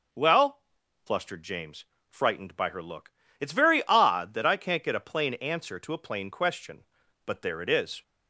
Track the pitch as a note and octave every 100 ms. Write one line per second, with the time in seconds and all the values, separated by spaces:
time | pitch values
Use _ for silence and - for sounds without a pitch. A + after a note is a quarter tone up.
0 | _ - D#3 F#3+ C#4 - _ _ _ _
1 | - G2 - F2 E2+ F2+ D#2 D2+ - _
2 | _ - B2+ F#2+ F#2+ E2+ F2+ F#2 E2 D#2
3 | _ _ _ _ C#3+ F3 D#4+ D#4 - A3+
4 | E3 F2+ F2 A2 C#3 F#3+ - E3+ - G#2+
5 | - D#3+ D3 B2 C3+ E3 - F#2 - D#3
6 | - G#2 G2 - F3 - - D#2 _ _
7 | _ _ - G#2 F#2 E2 F2+ D3 A2 -
8 | _ _